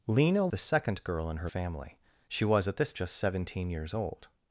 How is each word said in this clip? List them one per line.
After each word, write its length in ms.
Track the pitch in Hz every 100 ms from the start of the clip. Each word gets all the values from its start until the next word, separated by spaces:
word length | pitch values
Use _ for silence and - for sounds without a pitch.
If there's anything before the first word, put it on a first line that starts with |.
| -
Lena 400 | 113 156 196 185
the 80 | -
second 440 | - - - 95
girl 260 | - 82 80
in 80 | 80
her 120 |
family. 540 | 85 92 90 78 67 - _ _ _
She 180 | -
was 220 | 107 107 98
at 100 | -
this 160 | 147
just 220 | - 90 -
seventeen 540 | 101 92 87 95 90
years 220 | 82 78
old. 360 | 110 98 - - _ _